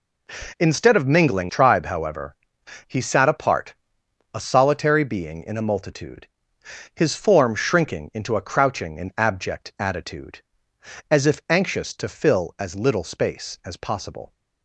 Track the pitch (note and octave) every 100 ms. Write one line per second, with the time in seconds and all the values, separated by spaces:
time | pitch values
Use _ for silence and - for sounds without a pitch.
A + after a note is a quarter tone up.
0 | _ _ _ - - - E3 D3 A#3 G#3+
1 | C3+ E3 D#3+ F#2+ F2+ - C3 G2 D2+ F2
2 | D#2 D2+ C#2+ _ _ _ - - _ C3
3 | A#2 D3 C3+ D#3 - D2+ - _ _ _
4 | _ _ _ A2 - C3 C3+ D3 D3+ D3+
5 | C#3 G#2+ D#2+ E2 - A2 G#2+ G2+ - -
6 | D2+ B1 - _ _ _ - - - -
7 | D#3+ - - F3+ B2 G#2+ - F3 D#3 E2+
8 | D2+ A2 G#2 G#2 - - C#3 - E2+ D#2
9 | F#2 - A2+ F#2+ - D#2 - - G2 F2+
10 | - D2+ C2+ - _ _ _ _ - -
11 | _ D3+ C#3+ - - E3+ F3 - D#2 -
12 | A2 - D#3+ G#2 E2 - G2 F2+ C3 A2
13 | F2 - A2 - - - F#2+ F2+ - G#2
14 | - A1 - _ _ _